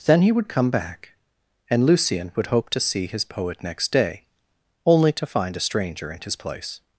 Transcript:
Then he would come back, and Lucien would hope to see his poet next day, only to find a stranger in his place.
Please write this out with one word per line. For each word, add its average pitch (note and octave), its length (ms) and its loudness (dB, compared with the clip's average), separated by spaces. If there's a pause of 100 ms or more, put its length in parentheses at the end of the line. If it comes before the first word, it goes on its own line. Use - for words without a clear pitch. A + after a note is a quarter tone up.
Then E3 160 6
he G3+ 100 6
would A3+ 160 -2
come B2+ 220 0
back, F2 440 -6 (560)
and A#2+ 160 4
Lucien G2 500 0
would A2 120 -2
hope A#2 240 0
to - 80 -4
see F#2 280 -4
his G#2 180 -6
poet F2+ 380 -8
next - 280 -6
day, F#2 340 0 (600)
only D#3+ 280 6
to - 120 -6
find F#2 320 -4
a - 20 -8
stranger E2+ 520 -6
in D#2 100 -14
his - 140 -8
place. - 460 -12 (180)